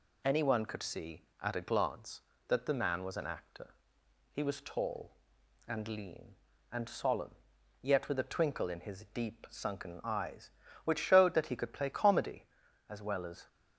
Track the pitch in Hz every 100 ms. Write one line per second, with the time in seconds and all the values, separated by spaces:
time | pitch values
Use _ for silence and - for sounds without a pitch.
0 | _ _ 139 151 143 117 110 - - 95
1 | 82 78 _ _ 104 92 87 110 85 78
2 | - - _ _ - 123 - 135 95 87
3 | 92 92 76 80 _ - - _ _ _
4 | _ _ _ - 143 139 - - 95 -
5 | 82 - _ _ _ _ - 110 107 107
6 | 98 - - 95 _ _ _ 120 117 -
7 | 131 110 65 - _ _ _ _ 131 139
8 | - 131 123 - 156 - 92 85 107 98
9 | 98 - 117 - - - 110 98 90 87
10 | 113 107 85 - - _ - - - 160
11 | - 190 180 160 - 120 - - 139 -
12 | 208 185 104 - - _ _ _ - 104
13 | 101 98 87 87 - _ _